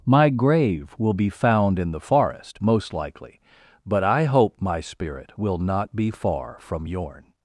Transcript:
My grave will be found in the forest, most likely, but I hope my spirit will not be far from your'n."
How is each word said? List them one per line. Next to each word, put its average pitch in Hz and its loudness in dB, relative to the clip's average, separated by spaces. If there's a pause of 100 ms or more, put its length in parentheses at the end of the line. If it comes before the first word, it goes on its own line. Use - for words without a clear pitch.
My 143 6
grave 123 0
will 110 0
be 101 0
found 104 2
in 87 -4
the 78 -8
forest, - -2
most 110 0
likely, - -12 (440)
but 98 0
I 123 2
hope 131 2
my 87 -2
spirit 78 -12
will 101 -2
not 95 -4
be 110 -2
far 71 -6
from 80 -8
your'n." 80 -8 (180)